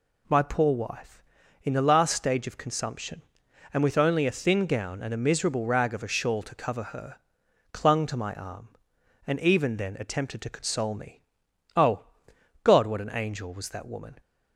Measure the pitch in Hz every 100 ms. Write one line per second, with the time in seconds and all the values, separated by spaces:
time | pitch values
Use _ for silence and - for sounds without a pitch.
0 | _ _ _ 147 143 - 151 127 110 -
1 | - - _ _ _ _ - 135 139 156
2 | 165 - 139 131 120 - 120 - 113 -
3 | - 165 _ _ _ _ - 143 143 151
4 | 156 165 135 - 175 196 180 127 92 92
5 | 113 113 127 160 180 131 113 123 120 107
6 | 101 - 123 110 - - - 117 110 123
7 | - - _ _ _ _ _ - 156 156
8 | 151 127 104 101 95 92 113 _ _ _
9 | _ _ - 139 170 190 139 107 95 101
10 | 110 - 135 113 - - - - 110 104
11 | - - _ _ _ _ _ - 139 101
12 | _ _ _ _ _ _ - 170 107 107
13 | 104 117 107 101 90 92 - 104 - 107
14 | 107 - _ _ _